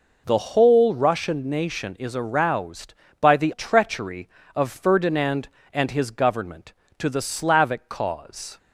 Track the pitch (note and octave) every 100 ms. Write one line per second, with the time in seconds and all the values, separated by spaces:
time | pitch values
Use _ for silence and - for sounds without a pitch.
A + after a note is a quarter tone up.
0 | _ _ - A2+ - - A#3+ A#3 A#3 C#3
1 | C#3+ E3+ - D3+ C3+ D3 E3 - G2+ F#2
2 | B2 B2 A#2 C3+ E3 B2 F2 F2 - _
3 | _ _ D3+ D3 D#3 - - A3+ G#3+ -
4 | G2 F2+ F2+ _ _ - C3+ - F#3 F#3+
5 | F3 D#3 C#3 C#3 - _ _ C#3+ C3+ C3+
6 | B2 A2+ B2+ A#2 F2+ D#2+ - _ _ _
7 | D3+ C3+ - - D#3+ D#3 C#3+ B2 _ -
8 | G2 D2+ C#2+ - - - _